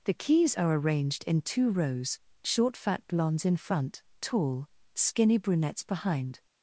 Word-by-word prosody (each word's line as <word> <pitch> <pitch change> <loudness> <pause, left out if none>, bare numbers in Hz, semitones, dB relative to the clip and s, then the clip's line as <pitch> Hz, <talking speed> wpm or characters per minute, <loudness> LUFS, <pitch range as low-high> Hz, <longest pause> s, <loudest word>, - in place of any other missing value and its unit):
The 195 -4 0
keys 315 +1 +4
are 170 -2 +2
arranged 145 -2 0
in 160 -2 +1
two 250 - +1
rows 135 - -1 0.3
short, 240 +2 +2
fat 200 -4 -3
blondes 160 -2 0
in 180 -1 +4
front, 140 -4 -3 0.2
tall, 145 - -2 0.3
skinny 225 0 +4
brunettes 170 -7 -1
behind. 160 -10 -4
165 Hz, 145 wpm, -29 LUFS, 145-215 Hz, 0.3 s, keys